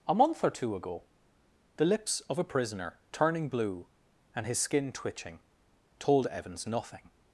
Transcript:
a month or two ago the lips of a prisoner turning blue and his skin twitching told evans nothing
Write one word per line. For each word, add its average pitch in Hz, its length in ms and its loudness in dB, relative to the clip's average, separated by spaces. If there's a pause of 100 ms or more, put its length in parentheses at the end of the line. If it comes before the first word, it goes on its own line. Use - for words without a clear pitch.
a 160 80 2
month 302 280 4
or 170 60 4
two 113 260 -2
ago 90 280 -8 (720)
the 156 80 4
lips 208 360 0
of - 180 -4
a 180 40 0
prisoner 107 540 -2 (140)
turning 160 380 2
blue 101 380 -2 (460)
and 113 120 -4
his 120 120 -2
skin 139 340 0
twitching - 480 -8 (580)
told 139 300 4
evans 90 380 -8
nothing 113 440 -6 (240)